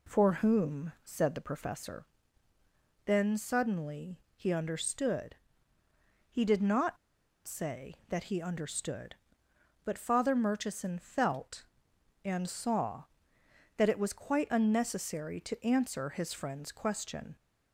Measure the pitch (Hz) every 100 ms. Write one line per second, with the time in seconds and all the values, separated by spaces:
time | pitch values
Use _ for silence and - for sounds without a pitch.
0 | - - 202 170 214 226 156 147 160 -
1 | - - 156 151 - 147 - - - -
2 | - _ _ _ _ _ _ _ _ _
3 | - 202 202 214 - 247 233 180 147 147
4 | 170 175 _ _ 190 170 160 160 - -
5 | 269 175 - - _ _ _ _ _ _
6 | _ _ _ - 214 202 202 220 330 -
7 | _ _ _ _ - - 160 123 143 160
8 | _ 175 - 185 175 165 151 - - 127
9 | 120 - _ _ _ _ _ _ - 202
10 | - 240 254 254 220 214 214 - 190 175
11 | - - 226 135 - - - _ _ _
12 | _ _ 196 180 180 - 240 214 117 90
13 | - _ _ _ _ - _ - 214 -
14 | 202 - - 285 294 226 214 220 233 190
15 | - 160 156 175 - - 220 254 254 -
16 | 139 - 170 - 143 139 147 - 214 202
17 | - - - - _ _ _